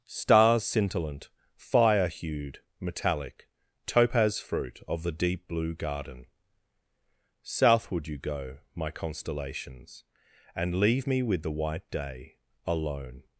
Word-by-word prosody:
Stars 110 +1 +6
scintillant, 90 -10 -1 0.3
fire 105 -5 +4
hued, 75 -4 -7 0.2
metallic, 70 -4 -3 0.4
Topaz 120 -3 +4
fruit 60 - -5
of 85 - -3
the 85 0 -2
deep 90 +2 -2
blue 80 -1 -3
garden: 70 -5 -7 1.2
Southward 110 -9 +3
you 75 -2 -6
go, 70 -2 -6 0.2
my 80 -2 -4
constellations, 75 -5 -7 0.5
And 90 +2 -1
leave 120 +6 +3
me 130 -1 +1
with 95 -10 -1
the 80 - -4
white 80 +1 -4
day, 65 -3 -8 0.3
alone. 70 -6 -4
80 Hz, 110 wpm, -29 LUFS, 70-100 Hz, 1.2 s, Stars